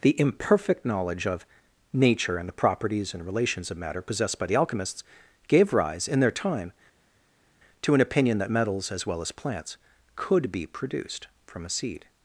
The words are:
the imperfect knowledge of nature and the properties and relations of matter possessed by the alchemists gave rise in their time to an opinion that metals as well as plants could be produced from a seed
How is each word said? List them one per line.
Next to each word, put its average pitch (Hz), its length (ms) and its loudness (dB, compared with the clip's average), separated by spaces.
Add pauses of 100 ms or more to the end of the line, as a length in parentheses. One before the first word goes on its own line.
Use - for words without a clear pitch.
the - 180 4
imperfect - 640 2
knowledge 92 420 -2
of 90 180 -4 (480)
nature 123 440 4
and 87 100 -6
the 90 60 -10
properties 104 600 0
and 85 120 -10
relations 95 440 -4
of 90 80 -8
matter 85 240 -6
possessed 107 380 -2
by 95 60 -2
the 90 100 0
alchemists 117 480 -2 (460)
gave 196 240 6
rise 82 340 0
in 135 140 2
their 120 100 6
time 107 400 -4 (1080)
to 151 120 2
an 135 80 6
opinion 120 380 4
that 101 140 -2
metals 104 400 0
as 92 160 -6
well 85 160 -4
as - 80 -6
plants - 480 -10 (360)
could 143 360 0
be 87 160 -6
produced - 600 -10 (200)
from 85 180 -12
a 85 60 -12
seed 82 340 -8 (200)